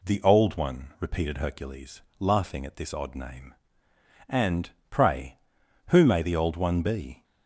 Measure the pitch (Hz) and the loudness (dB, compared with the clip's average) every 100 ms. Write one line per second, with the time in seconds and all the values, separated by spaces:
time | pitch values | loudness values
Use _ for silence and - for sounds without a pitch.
0 | - 101 98 107 107 - 71 64 67 - | -2 2 6 6 4 0 -6 -6 -16 -10
1 | - - 73 69 71 - 67 67 65 - | -8 -4 -4 -4 -6 -6 -12 -12 -16 -20
2 | _ _ 95 104 87 69 69 - 78 78 | _ _ 0 0 0 -8 -10 -10 -10 -8
3 | 67 65 62 64 65 _ _ _ _ _ | -8 -10 -12 -14 -20 _ _ _ _ _
4 | _ _ - 131 101 85 82 _ _ - | _ _ -6 0 0 0 -4 _ _ 2
5 | 117 65 65 _ _ _ _ _ - 175 | 2 2 -10 _ _ _ _ _ 4 6
6 | 151 87 80 82 82 82 90 87 85 110 | 6 4 0 0 -2 0 0 0 0 -4
7 | 67 - _ _ | -8 -16 _ _